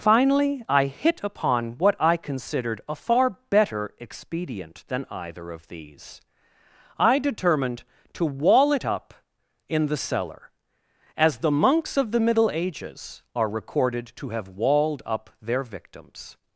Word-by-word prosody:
Finally 270 Hz, +4 st, +4 dB
I 140 Hz, -1 st, +4 dB
hit 320 Hz, -, 0 dB
upon 120 Hz, -11 st, -1 dB
what 200 Hz, +2 st, +4 dB
I 165 Hz, +2 st, +5 dB
considered 125 Hz, -7 st, -5 dB
a 150 Hz, -, -4 dB
far 250 Hz, -, +2 dB
better 200 Hz, -, 0 dB
expedient 120 Hz, -, -9 dB
than 130 Hz, +1 st, -4 dB
either 85 Hz, -1 st, -9 dB
of 85 Hz, 0 st, -13 dB
these. 75 Hz, -4 st, -14 dB, 0.8 s
I 250 Hz, +6 st, +5 dB
determined 155 Hz, -, 0 dB, 0.3 s
to 170 Hz, -, -3 dB
wall 165 Hz, -, +5 dB
it 285 Hz, -, 0 dB
up -, -, -4 dB, 0.5 s
in 155 Hz, -2 st, +1 dB
the 150 Hz, 0 st, -2 dB
cellar -, -, -5 dB, 0.6 s
as 155 Hz, -5 st, +3 dB
the 155 Hz, +5 st, +1 dB
monks 265 Hz, -, +3 dB
of 265 Hz, -6 st, +1 dB
the 235 Hz, -, +2 dB
middle 225 Hz, 0 st, +4 dB
ages 170 Hz, -4 st, -6 dB
are 110 Hz, -3 st, 0 dB
recorded 120 Hz, +3 st, -2 dB
to 135 Hz, -, -8 dB
have 110 Hz, -4 st, -6 dB
walled 145 Hz, +9 st, +1 dB
up 110 Hz, -1 st, -5 dB
their 120 Hz, +5 st, -1 dB
victims. 105 Hz, -8 st, -15 dB
145 Hz, 140 wpm, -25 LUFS, -, 0.8 s, I